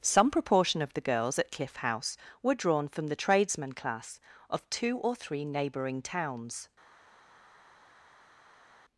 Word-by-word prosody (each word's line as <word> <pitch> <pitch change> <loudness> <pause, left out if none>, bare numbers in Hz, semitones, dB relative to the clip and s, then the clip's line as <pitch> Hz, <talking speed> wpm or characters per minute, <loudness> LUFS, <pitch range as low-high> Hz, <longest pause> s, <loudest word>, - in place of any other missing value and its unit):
Some 200 +8 +7
proportion 190 - +4
of 145 -1 -4
the 150 - -5
girls 120 0 +1
at - - 0
Cliff - - -6
House - - -2 0.2
were 270 +2 +3
drawn 155 - +2
from 155 +2 -6
the 150 0 -2
tradesman 190 -7 +3
class 115 -2 -6 0.3
of - - -4
two 240 +1 0
or 235 +1 0
three 145 -11 -6
neighbouring 140 -2 -3
towns. 130 -9 -5
150 Hz, 135 wpm, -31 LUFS, 135-195 Hz, 0.3 s, Some